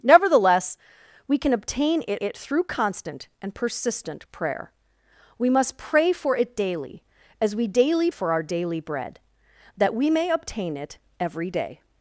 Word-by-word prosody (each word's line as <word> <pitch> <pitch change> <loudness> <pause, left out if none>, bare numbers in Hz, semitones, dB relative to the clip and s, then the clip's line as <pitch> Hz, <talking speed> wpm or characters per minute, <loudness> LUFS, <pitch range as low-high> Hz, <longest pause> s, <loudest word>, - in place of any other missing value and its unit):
Nevertheless, 190 - +7 0.5
we 285 +1 +3
can 285 -3 +1
obtain 295 +8 0
it 205 0 -3
it 205 0 -4
through 330 +6 -1
constant 200 - -4
and 195 0 -8
persistent 240 0 -4
prayer. - - -5 0.7
We 245 +1 +1
must 265 0 +2
pray 320 +3 +3
for 285 -7 0
it 240 0 -1
daily, 180 -9 -4 0.4
as 215 -1 0
we 235 0 0
daily 325 - +3
for 165 - -2
our 160 0 +1
daily 170 0 -3
bread, 150 -4 -8 0.6
that 200 +1 +2
we 275 +7 +1
may 325 +2 +2
obtain 215 - -3
it 145 +1 -11 0.2
every 170 0 -4
day. 175 -3 -5
225 Hz, 155 wpm, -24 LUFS, 180-290 Hz, 0.7 s, Nevertheless